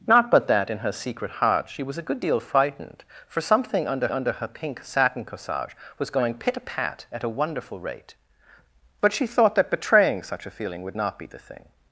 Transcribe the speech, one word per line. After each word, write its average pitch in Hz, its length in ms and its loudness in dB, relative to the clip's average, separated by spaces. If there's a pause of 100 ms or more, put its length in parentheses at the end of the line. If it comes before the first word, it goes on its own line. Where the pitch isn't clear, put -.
Not 233 240 6
but 139 160 6
that 104 220 2
in 107 100 -4
her 107 120 -2
secret 110 400 -8
heart 104 380 2
she - 160 -8
was 139 140 -6
a 165 40 -8
good 262 180 -4
deal 151 200 0
frightened, - 640 -2 (240)
for 160 140 -4
something 214 460 2
under 127 240 0
under 123 200 0
her - 160 -6
pink - 360 -8
satin 131 420 0
corsage - 500 -8 (240)
was 139 100 -2
going 120 260 0
pit 247 220 -2
a - 40 -8
pat - 500 -6
at 117 120 -8
a 120 60 -2
wonderful 127 500 -4
rate; 80 360 -10 (880)
but 202 120 4
she 247 140 -2
thought - 280 4
that 185 140 2
betraying 170 540 4
such - 220 -10
a 98 60 -10
feeling 90 300 -8
would 92 140 -8
not 104 240 -2
be 82 60 -12
the - 140 -16
thing. - 260 -18 (260)